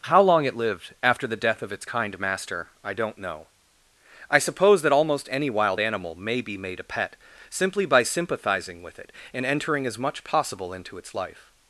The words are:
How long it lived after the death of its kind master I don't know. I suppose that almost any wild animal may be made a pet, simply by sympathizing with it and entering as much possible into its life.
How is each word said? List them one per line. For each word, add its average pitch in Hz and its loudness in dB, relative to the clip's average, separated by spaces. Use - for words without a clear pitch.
How 175 8
long 170 6
it 127 -2
lived 113 -4
after 123 2
the 113 -2
death 110 0
of 104 -8
its 101 -10
kind 104 -4
master 95 -4
I 101 -6
don't 107 -4
know. 82 -8
I 147 6
suppose 180 6
that 147 4
almost 147 2
any 139 -2
wild 104 2
animal 101 -2
may 110 -4
be 104 -8
made 92 -8
a - -12
pet, - -4
simply 190 -2
by 131 6
sympathizing 101 -2
with 87 -14
it - -18
and 127 -6
entering 143 -2
as 110 -6
much 135 -6
possible 95 -2
into 90 -12
its - -16
life. 87 -8